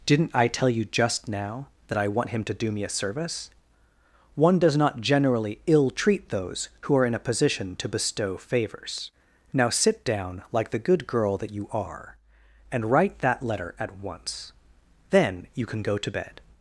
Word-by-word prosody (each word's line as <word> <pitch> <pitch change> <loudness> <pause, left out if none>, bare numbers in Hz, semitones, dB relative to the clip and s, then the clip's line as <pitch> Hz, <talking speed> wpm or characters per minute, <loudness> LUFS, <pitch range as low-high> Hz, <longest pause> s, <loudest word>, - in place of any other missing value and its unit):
Didn't 150 +2 +4
I 120 -2 +5
tell 130 +2 +2
you 115 -2 0
just 115 +2 +1
now 105 +5 -6 0.2
that 115 - -3
I 105 0 +2
want 120 +4 -1
him 115 -2 -3
to 110 - -3
do 110 +2 -3
me 105 -1 -4
a - - -5
service? 155 +12 -4 0.8
One 165 +5 +6
does 170 -4 +5
not 145 -5 +2
generally 120 -4 +2
ill 150 -5 +6
treat 195 +6 +1
those 95 -4 -4
who 145 - +2
are 130 -1 +5
in 120 - 0
a 115 - -2
position 120 -8 0
to - - -4
bestow 95 -3 -1
favors. 120 -1 -4 0.4
Now 120 -3 +4
sit 220 - +3
down 95 -2 -3
like 110 -2 0
the 120 - -2
good 180 - +2
girl 105 -5 +1
that 110 -1 -8
you 105 -1 -8
are, - - -7 0.5
and 115 -3 -2
write 190 +8 +4
that 130 -1 +1
letter 100 -8 -5
at 95 - -7
once. 95 -3 -8 0.6
Then 155 - +3
you 120 -4 -4
can 110 - -6
go 100 - 0
to 100 - -4
bed." - - -8
115 Hz, 190 wpm, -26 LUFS, 105-140 Hz, 0.8 s, One